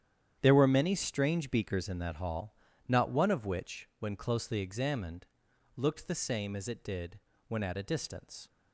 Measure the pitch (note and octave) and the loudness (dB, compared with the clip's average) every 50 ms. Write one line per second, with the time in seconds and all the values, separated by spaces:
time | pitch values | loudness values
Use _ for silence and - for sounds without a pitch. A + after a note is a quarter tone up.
0 | _ _ _ _ _ _ _ _ - C3+ C#3 C#3 C#3 C3+ C3 C3+ C#3+ F3+ G3 - | _ _ _ _ _ _ _ _ 6 8 10 10 8 8 6 4 4 2 0 -2
1 | - - - - C#3 D3 E3 E3+ C#3+ B2+ - A#2 G#2 - G2 F#2+ E2+ G2 F#2 F2 | -4 -4 -2 0 0 0 0 -2 -2 0 0 0 0 0 -2 -2 -2 -2 -6 -4
2 | F2 E2+ D#2+ D#2 F#2 F2 D#2+ E2 G2+ G#2+ _ _ _ _ _ _ _ - B2 B2 | -4 -6 -6 -4 -6 -4 -4 -6 -8 -10 _ _ _ _ _ _ _ 0 2 2
3 | A#2+ A2+ B2 C#3 F3 G#3 G3+ C3+ G#2+ G2+ F#2 F2 - - - - - _ _ _ | 2 2 2 0 2 2 0 -2 -2 -4 -4 -4 -4 -8 -14 -14 -16 _ _ _
4 | - G#2 G2+ - - - A#2 A#2 - - A#2 G#2+ F#2+ F#2 F#2+ A2+ C3 C#3+ D3 B2 | -6 -6 -6 -6 -2 -2 -2 -2 -2 -2 -2 -4 -4 -4 -4 -4 -4 -2 -2 -4
5 | F#2+ E2 E2+ F2 - _ _ _ _ _ _ _ _ _ _ - A#2+ B2+ - - | -4 -8 -10 -12 -14 _ _ _ _ _ _ _ _ _ _ -2 -2 -2 -2 -2
6 | - - F3 - - - B2 G#2+ G#2 G2+ G2+ G2+ F#2 A2+ A#2 F#2 _ - G2 F2+ | -8 -8 -6 -6 -4 -2 -2 -2 -2 -4 -4 -4 -4 -6 -8 -8 _ -6 -4 -4
7 | E2+ E2+ G2 - _ _ _ _ _ _ A2+ A2 G#2 F2+ G#2 G2 G2 - E3 C#3+ | -6 -8 -10 -18 _ _ _ _ _ _ -4 -2 -2 -2 -4 -6 -4 -4 -4 -4
8 | - - - - - _ - - - _ _ _ _ _ | -4 -8 -10 -12 -12 _ -18 -18 -18 _ _ _ _ _